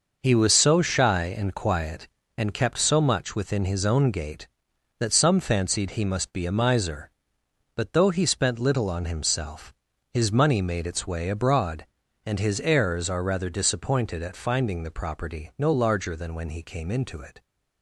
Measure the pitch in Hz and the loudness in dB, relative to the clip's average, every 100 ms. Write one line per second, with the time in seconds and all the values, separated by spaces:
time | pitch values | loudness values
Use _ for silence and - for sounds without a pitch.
0 | _ _ 131 120 110 - 147 170 165 - | _ _ 4 4 6 6 6 4 2 4
1 | 123 92 85 104 98 - 110 87 80 82 | 4 4 -2 -4 -4 -2 0 0 -2 -8
2 | - _ _ - 104 - 120 - - 151 | -16 _ _ -4 -4 0 0 2 2 4
3 | 147 98 - 110 98 104 92 98 104 127 | 4 2 -2 -6 -2 -2 0 0 2 4
4 | 139 98 76 - - _ _ _ _ _ | 2 0 -8 -10 -16 _ _ _ _ _
5 | 113 - 156 185 - 104 95 - 98 - | 0 4 4 2 2 0 0 -2 -2 -2
6 | 101 95 - 95 87 104 120 123 87 76 | -2 -2 -4 -4 -2 2 2 2 0 -6
7 | - _ _ _ _ _ _ - 113 160 | -14 _ _ _ _ _ _ -8 -2 2
8 | 196 175 170 - 127 113 127 135 98 85 | 4 2 0 2 0 2 0 2 0 -2
9 | 85 82 76 - 78 76 - _ _ _ | -4 -2 -2 -2 -4 -12 -20 _ _ _
10 | _ 123 110 110 151 110 90 85 85 - | _ -2 0 4 4 2 0 -2 -4 -6
11 | - 85 85 104 127 139 90 82 - _ | -6 -4 -4 0 2 2 0 -6 -14 _
12 | _ _ - 101 104 101 160 151 98 85 | _ _ -4 0 0 0 2 2 2 -2
13 | 87 90 92 95 90 90 92 90 - 135 | -2 -2 -2 -2 -2 -2 -2 -2 -2 -2
14 | 110 85 85 - - 127 120 87 80 - | -2 -6 -8 -6 -2 0 0 -2 -6 -6
15 | 85 76 82 78 78 - 151 139 113 104 | -6 -6 -8 -8 -12 -4 0 2 2 0
16 | 92 80 85 82 80 80 - 87 82 123 | -2 -6 -6 -6 -6 -8 -10 -8 -4 -4
17 | 120 78 71 - _ _ _ _ | -4 -8 -14 -20 _ _ _ _